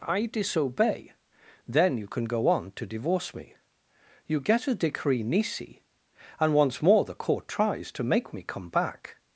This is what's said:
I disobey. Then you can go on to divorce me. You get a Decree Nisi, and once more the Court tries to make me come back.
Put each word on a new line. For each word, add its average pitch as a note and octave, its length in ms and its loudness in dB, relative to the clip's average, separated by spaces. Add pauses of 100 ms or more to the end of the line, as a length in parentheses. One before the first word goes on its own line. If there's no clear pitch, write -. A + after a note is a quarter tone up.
I G3 240 -2
disobey. G3 880 0 (540)
Then D3 300 4
you G#2 100 -6
can A#2 180 -2
go A#2 220 0
on G#2+ 260 0
to - 120 -8
divorce B2 480 -4
me. - 220 -12 (720)
You D#3 160 0
get A3+ 260 2
a C4 80 0
Decree C#3+ 480 0
Nisi, - 600 -2 (560)
and D#3 140 4
once D3 280 4
more F3+ 240 6
the F2+ 100 -10
Court - 320 -2
tries F#3+ 460 -2
to C3+ 100 -4
make F3 300 0
me F#2+ 80 -8
come F2+ 280 -10
back. - 480 -4 (180)